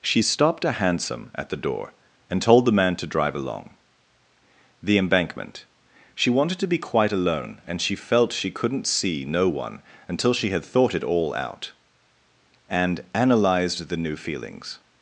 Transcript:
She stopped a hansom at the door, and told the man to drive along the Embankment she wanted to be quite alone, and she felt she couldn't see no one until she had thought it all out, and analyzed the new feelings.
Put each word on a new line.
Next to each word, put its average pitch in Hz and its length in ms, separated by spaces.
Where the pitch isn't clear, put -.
She - 200
stopped 156 440
a 156 60
hansom 87 640
at - 140
the - 80
door, 65 360
and 95 100
told 120 240
the 123 60
man 92 260
to 85 100
drive 73 280
along 60 360
the 101 160
Embankment 90 680
she - 140
wanted 151 300
to 196 80
be 170 120
quite 107 340
alone, 78 520
and 87 160
she - 140
felt 120 380
she - 180
couldn't 120 360
see 76 380
no 85 220
one 65 360
until 120 260
she 110 160
had 87 160
thought 127 300
it - 80
all 80 320
out, 62 380
and 90 340
analyzed 95 760
the 87 80
new 80 200
feelings. 55 640